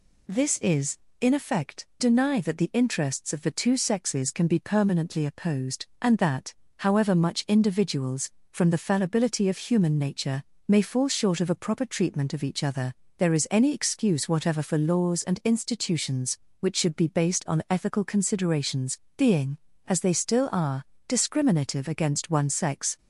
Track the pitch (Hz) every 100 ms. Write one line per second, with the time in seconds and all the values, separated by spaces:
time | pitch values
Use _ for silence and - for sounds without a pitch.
0 | _ _ - 196 294 - 202 151 143 -
1 | - _ 247 277 - 214 - - - _
2 | 247 233 269 277 160 156 170 240 247 -
3 | 139 - - 151 - - 240 254 - 196
4 | - 139 135 - 170 165 - 214 202 175
5 | 160 160 147 - 175 139 131 - - -
6 | 240 226 170 131 - - - _ 196 202
7 | 208 175 165 - - 208 214 185 196 143
8 | 131 131 - - - - 170 170 - 196
9 | 180 226 240 - 196 185 - 233 165 151
10 | 139 - 143 135 - - - 208 196 247
11 | 277 - 208 170 175 170 - 214 - -
12 | 175 147 139 147 139 - 147 131 127 -
13 | - _ 175 160 - 208 277 262 - -
14 | 214 156 - 160 170 156 147 160 156 175
15 | 175 170 - 185 226 226 - 233 - 156
16 | - 131 127 - - _ 190 - 180 156
17 | 165 - 165 180 - 160 - 185 202 214
18 | 190 208 185 196 180 156 139 135 131 -
19 | - - 262 165 135 143 - - - 185
20 | 190 170 - 233 269 185 151 135 - -
21 | - 240 - 302 285 160 139 139 147 156
22 | 151 143 - 156 143 - 160 139 - -